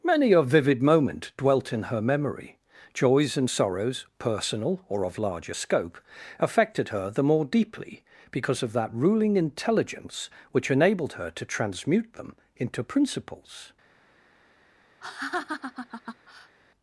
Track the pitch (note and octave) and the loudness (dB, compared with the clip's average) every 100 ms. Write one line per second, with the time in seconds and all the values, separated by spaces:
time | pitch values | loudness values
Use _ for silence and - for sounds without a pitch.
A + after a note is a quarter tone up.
0 | F4 D#4+ B3+ F3 C3 D#3 C3+ C3 C#3 D#3+ | 2 4 6 6 6 4 6 4 6 6
1 | A#2+ - - - C3 C3+ - A#2 F#2 A2+ | 4 -2 -12 0 2 2 0 -6 -4 -2
2 | A2+ D3 C#3 C#2 - _ _ - - - | 0 0 -2 -6 -12 _ _ -20 -16 2
3 | C3+ C#3 D3 D3 B2+ - G#2+ F#2 A#2 - | 6 6 4 0 0 2 0 0 -4 -4
4 | - _ B2 G#2 - A2 B2 F#3 _ G2+ | -14 _ -4 -2 -4 -4 -4 -4 _ -4
5 | F2+ F2 G#2 E2+ - - - D#3+ F2 - | -4 -4 -4 -6 -10 -10 -2 -2 -2 -12
6 | _ - - - D#3 - G#3+ - A#2+ G#2 | _ -20 -20 -4 0 2 0 -2 -4 -4
7 | F#2+ A2+ C#3 D#3 D3 A#3 G#3+ - - - | -4 0 2 2 2 0 0 -6 -16 -18
8 | _ _ - C#3 A#2+ C3 B2 A#2 A2 A2+ | _ _ -8 -6 -2 -2 -2 -2 -2 0
9 | D#3+ A3 G#3+ G3 D#3+ - - A3 - - | 2 2 2 2 0 -2 0 0 0 -8
10 | - - - - - C3 - C3+ F3 G3+ | -14 -14 -14 -18 -4 -2 0 4 4 2
11 | C3+ - E2+ - A#2+ - A2 F#2 - G3+ | -6 -6 -10 -10 -8 -4 -4 -4 -2 -2
12 | A3+ - - - _ _ B2+ - A#2+ C#4 | -2 -14 -18 -18 _ _ -8 -6 -4 0
13 | C#4+ - - - _ - - _ _ _ | 0 -2 -10 -18 _ -20 -20 _ _ _
14 | _ _ _ _ _ _ _ _ _ _ | _ _ _ _ _ _ _ _ _ _
15 | - - C#4 F4 D4 D4+ C4 - B3 A#3 | -18 -12 -6 -6 -6 -10 -10 -14 -14 -14
16 | - - - - - _ _ _ | -16 -18 -20 -20 -20 _ _ _